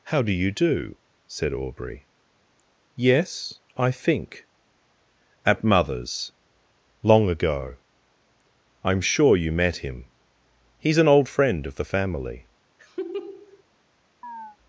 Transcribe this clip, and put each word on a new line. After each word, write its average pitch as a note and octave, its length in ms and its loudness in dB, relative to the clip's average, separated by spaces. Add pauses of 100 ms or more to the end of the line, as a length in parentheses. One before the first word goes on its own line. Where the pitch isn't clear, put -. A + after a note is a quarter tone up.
"How D3 180 0
do G#2 80 0
you F#2 200 0
do," F#2+ 460 -2 (300)
said D2+ 260 -4
Aubrey. C2 540 -10 (880)
"Yes, B2+ 640 0 (180)
I B2+ 140 0
think" - 560 -4 (1000)
"At G#2 180 2
mother's. D2 680 0 (720)
Long A2 260 6
ago. C#2+ 480 -2 (1040)
I'm F#2+ 180 2
sure B2 360 4
you D#2+ 140 0
met E2+ 260 2
him. B1+ 320 -10 (680)
He's D#3 180 0
an D#3+ 100 4
old C#3+ 220 6
friend F#2 380 0
of C#2 80 -10
the - 100 -4
family." C#2+ 640 -4 (2250)